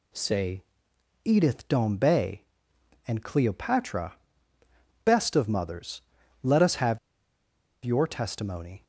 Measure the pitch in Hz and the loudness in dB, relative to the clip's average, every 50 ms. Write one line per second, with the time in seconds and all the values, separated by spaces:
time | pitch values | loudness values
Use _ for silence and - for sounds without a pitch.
0 | _ _ _ - - - 110 101 98 90 95 95 _ _ _ _ _ _ _ _ | _ _ _ -10 -4 -2 -2 -2 -2 -4 -6 -8 _ _ _ _ _ _ _ _
1 | _ _ _ _ _ - 220 214 175 139 - - - _ - 127 113 107 101 95 | _ _ _ _ _ 2 4 4 4 2 0 -2 -4 _ 0 0 2 0 0 2
2 | 120 147 175 139 92 95 98 - _ _ _ _ _ _ _ _ _ _ _ _ | 2 2 2 2 0 -4 -6 -12 _ _ _ _ _ _ _ _ _ _ _ _
3 | _ - 113 107 - - - 147 127 110 95 - - - 247 262 - - - 90 | _ -6 -6 -6 -6 -2 0 2 2 2 0 -2 -2 0 0 0 0 -2 -6 -6
4 | 85 85 - _ _ _ _ _ _ _ _ _ _ _ _ _ _ _ _ _ | -6 -6 -12 _ _ _ _ _ _ _ _ _ _ _ _ _ _ _ _ _
5 | _ 226 233 226 - - - 156 120 104 107 95 87 82 85 85 - - - - | _ 4 4 4 2 0 0 0 2 2 -2 -2 -2 -4 -8 -12 -12 -14 -18 -18
6 | _ _ _ _ _ _ _ _ - 127 143 156 175 175 - - 131 117 113 - | _ _ _ _ _ _ _ _ 0 2 6 6 6 4 4 0 0 0 0 -2
7 | _ _ _ _ _ _ _ _ _ _ _ _ _ _ _ _ - 120 120 127 | _ _ _ _ _ _ _ _ _ _ _ _ _ _ _ _ -4 -2 0 0
8 | 160 160 - - 117 104 - - 110 98 90 85 85 87 95 101 _ | 0 -2 -2 -6 -6 -6 -6 -8 -6 -6 -6 -8 -10 -12 -16 -18 _